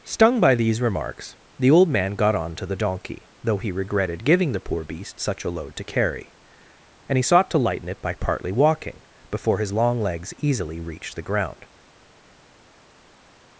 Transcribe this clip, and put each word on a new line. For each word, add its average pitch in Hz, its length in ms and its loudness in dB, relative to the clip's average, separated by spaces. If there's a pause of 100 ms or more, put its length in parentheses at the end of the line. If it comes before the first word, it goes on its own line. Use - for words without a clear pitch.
Stung 240 360 4
by 143 160 6
these 113 260 0
remarks 87 560 -4 (220)
the 127 100 4
old 175 180 8
man 101 280 0
got 104 200 2
on 82 200 -4
to 95 100 -6
the 92 100 -4
donkey, 95 540 -6 (140)
though 107 160 0
he 101 120 -4
regretted 95 540 -2
giving 165 260 4
the 98 80 -2
poor 82 240 -4
beast 82 360 -10
such - 260 -4
a 87 60 -2
load 78 240 -8
to - 80 -10
carry, 90 520 -2 (720)
and 131 120 2
he 127 40 0
sought 180 280 4
to 156 80 2
lighten 92 300 -2
it 95 120 -8
by 90 140 -4
partly - 360 -2
walking, 147 500 0 (280)
before 104 300 0
his 101 120 -2
long 120 300 0
legs 85 380 -4
easily 92 400 -2
reached 82 360 -10
the - 60 -8
ground. 98 460 -4 (1900)